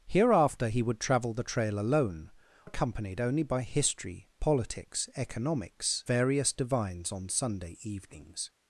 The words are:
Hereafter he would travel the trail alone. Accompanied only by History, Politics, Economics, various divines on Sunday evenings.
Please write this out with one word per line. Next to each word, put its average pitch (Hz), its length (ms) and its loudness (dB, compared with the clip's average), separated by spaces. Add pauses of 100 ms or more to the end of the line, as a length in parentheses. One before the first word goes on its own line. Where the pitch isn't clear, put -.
Hereafter 175 640 6
he 113 140 2
would 113 180 0
travel 120 340 2
the 117 100 -4
trail 107 340 0
alone. 104 540 0 (320)
Accompanied 107 560 -4
only 131 240 2
by 127 180 0
History, - 680 -2 (100)
Politics, - 760 -2
Economics, 127 920 -4
various 127 500 2
divines 107 580 -2
on 95 180 -8
Sunday 92 540 -4
evenings. 98 680 -10 (180)